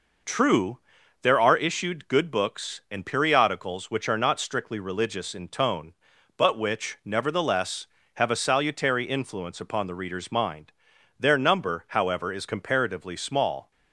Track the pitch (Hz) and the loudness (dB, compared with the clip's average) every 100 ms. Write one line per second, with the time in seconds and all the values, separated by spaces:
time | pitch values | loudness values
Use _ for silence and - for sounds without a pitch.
0 | _ _ - - 277 151 95 120 _ _ | _ _ -8 2 4 4 2 -8 _ _
1 | _ _ 127 131 117 - 160 - 180 165 | _ _ 4 6 6 6 2 -4 -6 -8
2 | - 131 170 117 104 - - - _ 101 | 2 2 2 0 -2 -4 -14 -14 _ -10
3 | 90 135 156 143 110 92 95 90 - 110 | -4 0 4 6 6 2 -6 -8 -4 -4
4 | - 110 131 - - 127 - 110 95 95 | -2 0 0 0 -4 -6 -4 -8 -4 -2
5 | 113 98 85 101 87 - 131 87 80 _ | -2 -4 -10 -12 -12 -2 -2 -2 -8 _
6 | _ _ _ - 180 110 107 110 - - | _ _ _ 2 2 2 -2 -2 -6 -12
7 | 104 107 135 170 151 92 92 - - _ | -2 -2 0 -2 0 0 -2 -8 -14 _
8 | _ - 120 117 - 135 147 147 143 123 | _ -2 0 0 2 0 0 -2 -2 -2
9 | 127 135 123 101 87 - 92 110 92 90 | -2 -4 -4 -8 -8 -10 -6 -4 -4 -6
10 | 92 90 85 117 104 78 76 _ _ _ | -8 -8 -4 -2 -2 -6 -20 _ _ _
11 | _ _ 131 143 143 190 107 85 _ 110 | _ _ 2 4 4 2 0 -6 _ 0
12 | 92 90 90 95 - 104 - 135 120 90 | 0 0 -4 -6 -6 -8 -2 0 0 -4
13 | 92 85 - 139 110 69 _ _ _ | -10 -10 -4 0 0 -4 _ _ _